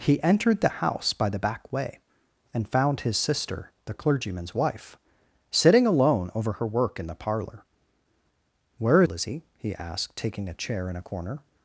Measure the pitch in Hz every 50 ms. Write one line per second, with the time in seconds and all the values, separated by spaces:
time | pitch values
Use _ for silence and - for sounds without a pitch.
0 | - - 143 - - - 208 208 - 233 220 214 - - - - - 160 - -
1 | - - - _ 110 104 101 98 107 107 113 107 _ - - 135 135 - - _
2 | _ _ _ _ _ _ _ _ _ _ - 120 107 - - 131 135 143 139 -
3 | - 117 107 - - - 147 - - - 95 - - - _ _ _ - 110 -
4 | - 156 143 131 - 104 90 90 87 90 - 110 147 147 - - - - - _
5 | _ _ _ _ _ _ _ _ _ _ - - - 156 196 247 247 226 185 139
6 | 127 151 143 98 90 90 - 110 107 113 101 - 120 110 104 120 127 107 - -
7 | 90 82 82 _ - 107 107 113 92 - - 110 _ _ _ _ _ _ _ _
8 | _ _ _ _ _ _ _ _ _ _ _ _ _ _ _ _ 113 113 139 185
9 | 180 - 90 82 - 101 120 165 _ _ _ _ - 107 95 - 85 85 85 -
10 | - - _ - - 110 - - 101 92 82 - - - 117 95 92 92 90 90
11 | 90 - 104 90 85 95 131 151 _ _ _ _